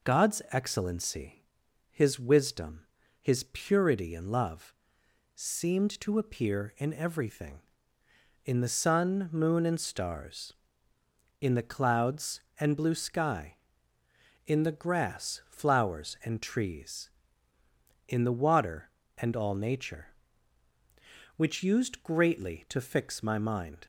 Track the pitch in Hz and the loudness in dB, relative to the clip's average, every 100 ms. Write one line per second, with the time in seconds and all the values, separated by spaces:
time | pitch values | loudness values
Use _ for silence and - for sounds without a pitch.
0 | - 135 214 - - 135 - - 90 87 | 2 4 4 2 -4 -4 -2 -2 -2 -4
1 | - 80 67 - _ _ _ _ _ - | -6 -8 -12 -18 _ _ _ _ _ 2
2 | 143 131 123 147 131 - 80 80 _ _ | 2 2 6 6 6 -6 -10 -12 _ _
3 | _ _ - 127 - - - 202 180 110 | _ _ 0 0 -2 -14 0 2 4 0
4 | 85 82 92 120 101 80 - _ _ _ | -2 -6 -2 -2 -2 -6 -18 _ _ _
5 | _ _ _ - - - 170 185 202 - | _ _ _ -12 -8 -4 0 2 0 -2
6 | - 214 214 - 107 101 104 - 143 151 | -2 -2 -2 -2 0 0 -4 -6 -6 -2
7 | 170 160 113 - 76 71 _ _ _ _ | -4 -2 -4 -6 -14 -14 _ _ _ _
8 | _ _ _ _ - 123 123 - 170 165 | _ _ _ _ -2 0 0 0 4 4
9 | 180 196 185 160 160 170 165 165 - - | 2 0 -2 0 2 4 2 0 -4 -4
10 | 90 80 69 - - - _ _ _ _ | -4 -6 -10 -14 -16 -18 _ _ _ _
11 | _ _ _ _ 135 120 113 - 127 117 | _ _ _ _ 0 0 -2 0 2 4
12 | 120 151 - - _ - 151 147 160 165 | 2 -2 -8 -10 _ -2 0 2 0 0
13 | - 175 156 98 76 _ _ _ _ _ | -4 -2 0 -2 -6 _ _ _ _ _
14 | _ _ _ _ - 151 160 151 170 175 | _ _ _ _ 0 2 2 -2 -2 0
15 | 117 - - - _ - 147 131 107 80 | 0 -2 -10 -10 _ -2 4 4 4 -2
16 | 73 - 117 113 - - 98 76 - - | -10 -10 -6 -6 -4 -4 -4 -6 -12 -14
17 | - _ _ _ _ _ _ _ _ _ | -16 _ _ _ _ _ _ _ _ _
18 | - 123 120 120 147 160 98 78 - _ | -4 0 0 2 4 4 4 -6 -14 _
19 | _ - 120 117 104 98 110 127 - 73 | _ -4 -2 0 -2 0 -2 -4 -6 -12
20 | - _ _ _ _ _ _ _ _ _ | -16 _ _ _ _ _ _ _ _ _
21 | - - - - 160 - 185 220 247 - | -20 -20 -20 -2 -2 0 2 2 2 -6
22 | - 160 170 - 92 82 - 135 123 147 | -2 4 4 4 -6 -8 -6 -6 -2 -2
23 | - - 110 107 107 104 82 73 | -2 -6 -2 0 0 -2 -6 -12